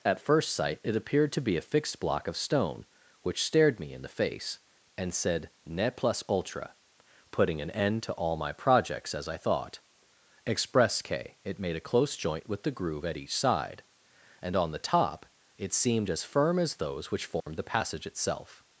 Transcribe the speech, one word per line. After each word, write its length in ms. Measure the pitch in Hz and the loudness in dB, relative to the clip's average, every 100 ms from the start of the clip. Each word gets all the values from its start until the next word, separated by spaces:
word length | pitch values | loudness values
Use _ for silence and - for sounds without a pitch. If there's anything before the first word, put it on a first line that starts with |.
At 160 | - 92 | 2 0
first 340 | - 156 - | 4 4 4
sight 260 | - 76 - | -2 -2 -2
it 120 | - | 0
appeared 360 | 107 - 143 147 | -2 2 2 2
to 80 | 156 | 0
be 160 | 120 80 | 0 0
a 40 | |
fixed 380 | - 151 151 - | 2 -2 -2 -4
block 280 | 85 73 - | -2 -2 -2
of 80 | |
stone, 500 | 82 - 147 90 57 - _ _ _ | -6 0 0 0 -4 -14 _ _ _
which 220 | 90 - | -6 -4
stared 360 | - 160 156 110 | 2 6 6 4
me 140 | 76 | -10
in 80 | - | -10
the 60 | - | -10
face, 520 | - 101 - - - _ _ _ - | -2 -2 -2 -10 -12 _ _ _ -6
and 160 | 92 | -4
said 360 | - 98 82 76 _ | -2 0 -2 -4 _
ne 240 | - 82 117 | -8 -2 -2
plus 320 | - 123 104 - | 0 0 0 0
ultra, 480 | 98 - 71 - _ _ _ _ - _ | -2 -2 -8 -10 _ _ _ _ -20 _
putting 320 | - 90 80 | 2 2 2
an 100 | 76 | -4
end 320 | 107 101 110 | 0 0 0
to 100 | - | -4
all 220 | - 82 | -4 -2
my 160 | 80 73 | -2 -4
projects 640 | - - 127 - 65 - | 0 6 6 4 -6 -6
as 140 | 76 73 | -6 -6
I 100 | 82 | -4
thought; 420 | 117 80 58 - _ _ _ _ _ _ | 0 0 -2 -14 _ _ _ _ _ _
express 560 | - 104 - 131 113 - | -4 -2 2 4 4 2
k 360 | - 69 - _ | -2 -4 -4 _
it 160 | 98 95 | -8 -4
made 160 | 92 | -2
a 60 | 80 | -4
close 360 | - 120 143 - | 2 2 4 0
joint 320 | 82 80 - | -2 -4 -4
with 140 | 101 | -4
the 80 | 156 | -4
groove 340 | 123 87 76 | -2 -4 -2
at 120 | 85 76 | -4 -6
each 180 | 69 | -6
side, 480 | - 135 87 50 50 _ _ _ _ - - | 0 2 2 -2 -10 _ _ _ _ -20 -8
and 140 | 90 | 0
on 160 | 92 85 | 2 2
the 80 | 76 | -2
top 460 | - 175 95 71 - _ _ - | 2 2 2 -2 -16 _ _ -8
it 160 | 98 | -4
seemed 360 | - 127 113 98 | 0 2 2 0
as 140 | 80 | -2
firm 340 | - 143 156 180 | 0 2 2 2
as 200 | 160 - | -2 -2
those 340 | 76 69 - | -4 -4 -4
which 140 | 101 | -4
formed 300 | - 82 - | -4 -6 -6
the 80 | 80 | -8
passage 440 | - 113 - 78 - | -2 -2 -2 -6 -8
itself. 560 | - - 78 - - _ _ | -4 -4 -4 -8 -20 _ _